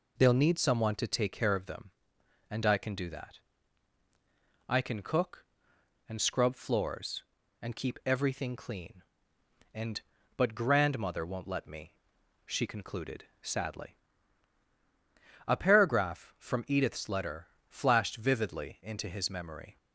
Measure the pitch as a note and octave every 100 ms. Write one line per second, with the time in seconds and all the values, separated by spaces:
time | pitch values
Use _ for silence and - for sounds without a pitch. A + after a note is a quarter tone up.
0 | _ - B2+ B2 D3+ F3 - A#2 A2 G#2+
1 | A2 - G#2 - A2 G2 F#2+ E2 - _
2 | _ _ _ _ _ G#2+ G#2+ G2+ A2 G2
3 | F2+ D2+ - - _ _ _ _ _ _
4 | _ _ _ _ _ _ - B2+ - A2
5 | - D#3 F#3 - _ _ _ _ _ _
6 | - A2+ - - B2 B2 - A#2 D#2+ D#2
7 | - - _ _ _ _ A#2+ A#2 C3 -
8 | C3 C3 C#3 C3 B2+ B2 - G2+ E2+ F#2
9 | _ _ _ _ _ _ _ A2 A2+ G#2
10 | _ _ _ - B2 A2 A#2+ C#3+ D3 B2+
11 | F#2+ E2+ E2+ F#2+ F2+ F2+ - D2+ D#2+ _
12 | _ _ _ _ - - A#2 G#2+ - F#2+
13 | D#2 - - _ - A2 E2+ - - _
14 | _ _ _ _ _ _ _ _ _ _
15 | _ _ - - - B2 F3+ G#3 F3+ A2+
16 | F2+ D#2+ - _ - B2 A#2+ C#3 B2+ -
17 | - F#2+ F2 D#2 - _ _ - C3+ A#2
18 | G#2 - A#2 B2+ G#2+ D#2 C#2+ - F#2 A2
19 | G2 F#2+ F#2 F#2 E2+ D2+ - - _